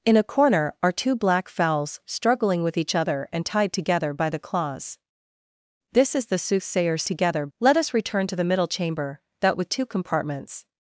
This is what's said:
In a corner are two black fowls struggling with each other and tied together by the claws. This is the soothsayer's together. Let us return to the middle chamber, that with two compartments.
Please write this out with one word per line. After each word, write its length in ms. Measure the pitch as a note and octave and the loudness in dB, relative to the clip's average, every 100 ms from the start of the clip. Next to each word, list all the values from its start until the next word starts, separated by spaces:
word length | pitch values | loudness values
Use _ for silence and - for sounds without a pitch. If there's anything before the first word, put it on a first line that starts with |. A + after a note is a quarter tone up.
In 140 | - A3 | 6 4
a 60 | |
corner 500 | G#3+ - C#4+ F3+ D3+ - | 4 2 4 4 0 0
are 100 | F3+ | -2
two 240 | - C4 | 0 -2
black 320 | B3 G3 F3+ - | 2 2 2 0
fowls 520 | - E3 D3+ D3 - - | -2 0 2 -2 -8 -12
struggling 560 | - A3+ A#3+ G#3 F3 | -2 0 2 2 2
with 120 | E3+ | 0
each 200 | E3 D#3+ | 0 0
other 340 | E3+ E3+ C#3 - | 0 0 -2 -4
and 140 | E3 | -6
tied 260 | E3+ G#3 G#3 | -2 0 0
together 440 | - D#3+ F3 D3+ | -2 0 0 0
by 160 | C#3+ D#3+ | -2 -2
the 80 | D3+ | -4
claws. 580 | - F#3 D3+ C3+ - - _ _ _ _ _ _ _ _ _ | -4 -4 -2 -6 -12 -16 _ _ _ _ _ _ _ _ _
This 240 | A#3+ C4+ | 2 2
is 100 | C4 | 0
the 140 | A#3+ F#3 | -2 -4
soothsayer's 640 | - G3 - F#3+ E3+ D#3+ | 0 -2 -2 -2 0 -2
together. 440 | - E3+ F3+ D#3+ C#3+ _ | -4 -2 0 0 -6 _
Let 160 | B3 | 2
us 180 | D4+ D#4 | 2 2
return 340 | A3+ - G3+ F#3+ | -2 -2 -4 -2
to 100 | F3+ | -2
the 80 | |
middle 240 | F3 F#3 E3+ | 0 0 -2
chamber, 500 | - E3+ D#3+ C#3+ C#3+ _ _ | -2 -4 -4 -6 -8 _ _
that 160 | - - | 0 0
with 100 | F3+ | -4
two 180 | - | -4
compartments. 800 | B3+ F#3+ F3+ D#3+ C#3+ C#3 C3 - _ _ | -4 -4 -2 -2 -2 -8 -10 -18 _ _